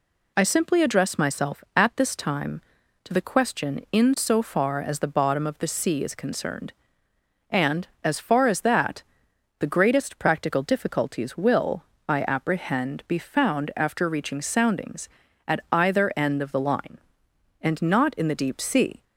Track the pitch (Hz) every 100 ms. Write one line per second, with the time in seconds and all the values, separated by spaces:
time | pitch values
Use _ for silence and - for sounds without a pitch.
0 | _ _ _ - 190 320 330 349 302 202
1 | 190 - 143 - 143 - - - 220 -
2 | 269 - - 143 143 151 _ _ _ _
3 | - 185 - 262 247 - 147 139 - 220
4 | 247 269 - 220 226 - 139 143 143 147
5 | 147 147 139 143 151 147 165 - 196 143
6 | - - - - - - - _ _ _
7 | _ _ _ _ _ 202 147 160 185 _
8 | 160 151 - 233 262 180 226 220 139 -
9 | _ _ _ _ _ _ 147 175 202 277
10 | - - - 160 160 139 135 254 - -
11 | 120 - 110 - 214 202 - 175 _ _
12 | - 143 - 135 - 185 - 131 131 147
13 | - 170 - 285 254 147 147 - 151 -
14 | 175 156 - 143 - 233 233 190 - -
15 | - _ _ _ - 156 - 170 185 190
16 | 202 - 147 143 139 135 135 135 - -
17 | _ _ _ _ _ _ 160 160 165 202
18 | 302 - 160 143 135 - - 262 - -
19 | _